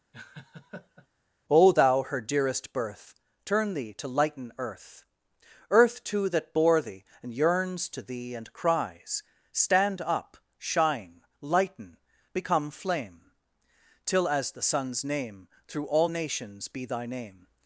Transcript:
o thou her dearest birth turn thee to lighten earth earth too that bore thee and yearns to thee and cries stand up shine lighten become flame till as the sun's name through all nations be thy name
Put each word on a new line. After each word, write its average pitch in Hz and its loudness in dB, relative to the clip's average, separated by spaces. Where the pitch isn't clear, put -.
o 170 8
thou 135 6
her 131 -6
dearest 135 -2
birth 110 -6
turn 208 -2
thee 113 -6
to - -10
lighten 135 -2
earth - -10
earth 233 6
too 202 -2
that 160 -2
bore 160 6
thee 98 -12
and 120 -10
yearns 175 0
to 123 -10
thee 123 -8
and 113 -12
cries 135 -2
stand 190 0
up 156 -4
shine 143 -2
lighten 147 -2
become 160 0
flame 120 -6
till 180 2
as 143 0
the - -10
sun's 131 -2
name 127 -6
through 147 -6
all 160 4
nations 139 -6
be 127 -8
thy 120 -6
name 107 -12